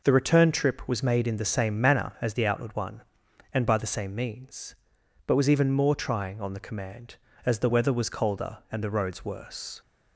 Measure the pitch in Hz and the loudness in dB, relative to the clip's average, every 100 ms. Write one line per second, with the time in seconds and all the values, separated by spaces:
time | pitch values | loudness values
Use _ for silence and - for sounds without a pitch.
0 | - 131 - 165 165 - 139 - - 117 | 6 4 6 6 6 4 0 -2 -4 -2
1 | 127 120 117 110 107 - 113 104 131 135 | 0 0 0 -2 -2 0 0 2 2 2
2 | 95 - 117 101 107 101 117 110 98 110 | -2 -6 -4 0 0 -2 -6 -6 -8 -10
3 | - _ _ _ _ 131 117 110 107 - | -20 _ _ _ _ -2 2 2 0 -6
4 | 98 101 123 113 131 - - - _ _ | -6 -4 -6 -8 -16 -16 -16 -18 _ _
5 | _ _ - 135 135 143 139 135 143 147 | _ _ 0 2 4 4 4 4 2 0
6 | - 110 95 101 98 95 - 107 95 110 | -2 -2 -2 -6 -6 -8 -8 -8 -8 -12
7 | 120 - _ _ - 110 123 120 123 120 | -18 -20 _ _ -2 0 2 2 2 0
8 | 113 - 110 98 92 107 _ 110 104 104 | -2 -2 -2 -2 -8 -10 _ -6 -2 0
9 | 92 - 104 98 - - - - _ _ | -2 -4 -8 -10 -12 -12 -12 -16 _ _
10 | _ | _